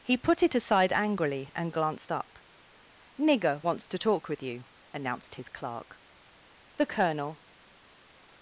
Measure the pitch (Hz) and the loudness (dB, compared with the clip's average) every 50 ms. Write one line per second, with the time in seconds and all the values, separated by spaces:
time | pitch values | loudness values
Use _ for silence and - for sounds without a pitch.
0 | _ - 254 247 - - 339 - 359 330 - 240 - - 214 190 185 185 - - | _ 0 0 2 4 2 4 4 4 4 4 0 2 4 4 4 6 4 4 0
1 | 208 208 208 180 165 147 139 135 135 - - - 170 170 156 160 156 156 151 - | 0 0 0 0 0 0 0 -4 -8 -8 -6 -4 -4 -2 0 0 0 0 -2 -4
2 | - - 170 143 - - - - - - - - - - - - - - - - | -4 -4 -4 -4 -4 -8 -14 -20 -20 -20 -20 -20 -20 -20 -20 -20 -20 -20 -20 -20
3 | - - - - 294 311 294 220 175 156 143 147 151 170 160 156 - - - 180 | -20 -18 -4 0 4 4 4 4 4 0 0 0 0 -2 -2 -2 -4 -6 -6 0
4 | - 220 208 165 - - 151 - 135 127 120 123 123 - - - - - - 151 | 2 2 2 2 0 -6 -8 -6 -6 -8 -8 -8 -12 -18 -20 -20 -20 -12 -10 -6
5 | 139 127 123 - - - - - 127 - - - 151 127 117 113 - - - - | -4 -4 -4 -4 -8 -14 -12 -14 -14 -14 -12 -10 -8 -8 -8 -10 -12 -14 -20 -20
6 | - - - - - - - - - - - - - - - - 302 - - - | -20 -20 -20 -20 -20 -20 -20 -20 -20 -20 -20 -20 -20 -20 -2 -2 -2 -2 2 2
7 | 196 170 156 151 143 147 156 - - - - - - - - - - - - - | 2 2 2 0 -4 -6 -8 -12 -20 -20 -20 -20 -20 -20 -20 -20 -20 -20 -20 -20
8 | - - - - - - - - | -20 -20 -20 -20 -20 -20 -20 -20